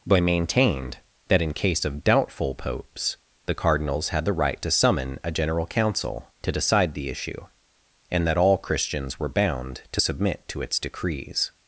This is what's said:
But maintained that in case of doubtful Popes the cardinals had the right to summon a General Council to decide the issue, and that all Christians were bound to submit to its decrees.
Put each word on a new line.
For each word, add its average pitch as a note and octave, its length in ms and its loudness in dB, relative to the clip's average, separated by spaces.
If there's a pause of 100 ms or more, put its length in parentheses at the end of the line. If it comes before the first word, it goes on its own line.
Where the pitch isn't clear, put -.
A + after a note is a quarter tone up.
But F#2 180 6
maintained E2+ 720 2 (300)
that F#2 140 4
in D#2+ 120 0
case - 320 0
of D2 180 -4
doubtful G#2 520 2
Popes - 640 -6 (280)
the E2+ 100 0
cardinals D2+ 540 0
had D#2 160 -2
the G2 80 2
right D2+ 280 0
to E2+ 100 -2
summon C2+ 520 0
a E2+ 80 -2
General D#2+ 340 0
Council G2+ 640 -2 (120)
to - 100 -2
decide D#2+ 420 2
the C#2 160 -6
issue, - 380 -8 (640)
and E2+ 180 0
that D#2+ 100 2
all F#2 200 6
Christians C#2 600 -4
were C#2+ 100 -2
bound C2 520 -2 (100)
to - 100 0
submit E2+ 500 -2
to - 120 -8
its - 180 -4
decrees. - 720 -4 (160)